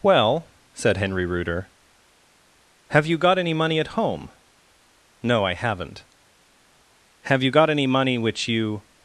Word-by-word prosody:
"Well," 190 Hz, -4 st, +4 dB, 0.3 s
said -, -, +1 dB
Henry 95 Hz, -2 st, -2 dB
Rooter, 85 Hz, +1 st, -5 dB, 1.2 s
"have 150 Hz, +1 st, +4 dB
you 170 Hz, 0 st, +1 dB
got 180 Hz, +3 st, +4 dB
any 170 Hz, -3 st, 0 dB
money 160 Hz, 0 st, 0 dB
at 155 Hz, -, -2 dB
home?" -, -, -3 dB, 0.9 s
"No, 115 Hz, -3 st, +1 dB
I 95 Hz, -, 0 dB
haven't." -, -, -6 dB, 1.2 s
"Have 135 Hz, -1 st, +1 dB
you 130 Hz, -, +3 dB
got 155 Hz, +2 st, +6 dB
any 145 Hz, -3 st, +1 dB
money 130 Hz, -1 st, +2 dB
which 115 Hz, -2 st, -2 dB
you?" 110 Hz, -3 st, -2 dB
130 Hz, 140 wpm, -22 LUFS, 100-160 Hz, 1.2 s, got